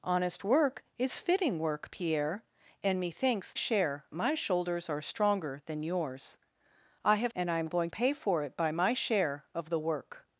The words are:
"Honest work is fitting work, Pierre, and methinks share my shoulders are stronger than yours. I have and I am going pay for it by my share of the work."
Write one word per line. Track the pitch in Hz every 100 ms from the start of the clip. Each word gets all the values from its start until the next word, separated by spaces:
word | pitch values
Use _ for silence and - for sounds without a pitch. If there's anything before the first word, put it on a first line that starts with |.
"Honest | - 180 180 -
work | 196 285 285 - _ -
is | 254 -
fitting | - 349 330 165
work, | 156 151 -
Pierre, | - 170 156 147 208 _ _ - _
and | 196 185
methinks | 180 - 262 220 -
share | - - 214 160 143 _
my | 160 226
shoulders | 311 - 180 175 175 -
are | 151
stronger | - - 208 202 156 139 -
than | 151
yours. | 156 180 147 131 - - _ _ _ _ _ _
I | 202 208
have | 233
and | - 175
I | 165
am | 160
going | 175 170
pay | - 254
for | 285 208 165
it | 143 -
by | 160
my | 160 185
share | 247 - 214 156 143 _
of | 165 160
the | 165
work." | 156 147 - - _